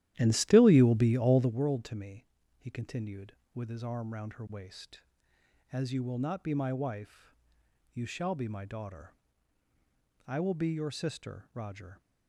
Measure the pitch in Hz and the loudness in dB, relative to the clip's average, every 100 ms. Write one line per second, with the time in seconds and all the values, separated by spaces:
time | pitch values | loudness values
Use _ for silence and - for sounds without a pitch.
0 | _ - 117 110 - 208 240 143 120 113 | _ 0 2 2 8 10 10 10 8 6
1 | 117 123 120 131 123 113 147 135 - 110 | 2 2 4 4 4 -2 -4 -4 -6 -12
2 | 98 98 _ _ _ _ 123 - 113 127 | -12 -16 _ _ _ _ -12 -10 -8 -8
3 | 107 98 98 _ _ 123 117 117 120 120 | -8 -10 -16 _ _ -12 -10 -8 -8 -8
4 | 110 110 107 - 110 104 92 - - - | -8 -8 -10 -12 -12 -12 -14 -18 -20 -20
5 | _ _ _ _ _ _ _ 123 131 131 | _ _ _ _ _ _ _ -8 -4 -4
6 | 123 120 143 190 160 143 131 131 139 104 | -4 -4 -4 -4 -4 -2 -2 -2 -4 -6
7 | 104 _ _ _ _ _ _ _ _ 123 | -12 _ _ _ _ _ _ _ _ -10
8 | 117 - 180 165 117 104 98 113 104 87 | -10 -6 -6 -4 -6 -8 -10 -10 -10 -14
9 | 90 _ _ _ _ _ _ _ _ _ | -20 _ _ _ _ _ _ _ _ _
10 | _ _ - 135 190 165 165 160 151 - | _ _ -8 -4 -2 -2 -2 -2 -6 -4
11 | 160 - - 95 - 123 107 98 90 95 | -6 -6 -14 -14 -14 -10 -10 -12 -18 -20
12 | _ _ | _ _